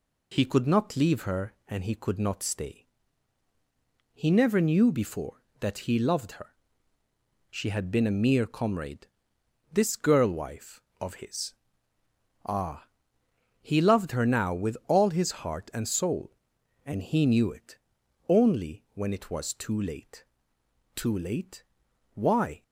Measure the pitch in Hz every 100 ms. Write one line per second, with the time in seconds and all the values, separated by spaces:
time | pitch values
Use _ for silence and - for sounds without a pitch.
0 | _ _ _ - 127 135 127 196 202 131
1 | 160 135 101 92 101 _ - 101 90 104
2 | - 98 101 95 - - 73 - _ _
3 | _ _ _ _ _ _ _ _ _ _
4 | _ _ 156 196 262 208 160 165 233 135
5 | 104 - 73 _ _ _ 104 - - 117
6 | 123 170 107 - - _ _ _ _ _
7 | _ _ _ _ _ - 113 107 92 113
8 | 113 101 120 131 110 - 113 92 71 71
9 | - _ _ _ _ _ _ 185 220 -
10 | 147 147 117 80 69 73 - - _ _
11 | 92 87 - - - _ _ _ _ _
12 | _ _ _ _ - 101 90 73 _ _
13 | _ _ _ _ _ _ - 151 175 226
14 | 185 123 117 123 92 90 107 117 - 175
15 | 208 165 180 - - 80 - 117 110 -
16 | 180 101 - _ _ _ _ _ - 98
17 | 92 156 143 113 107 - - - _ _
18 | _ _ - 190 240 139 80 - _ -
19 | 101 95 - 80 - - - 107 95 71
20 | _ - _ _ _ _ _ _ _ -
21 | 120 101 82 127 - - _ _ _ _
22 | _ - 123 233 127 76 _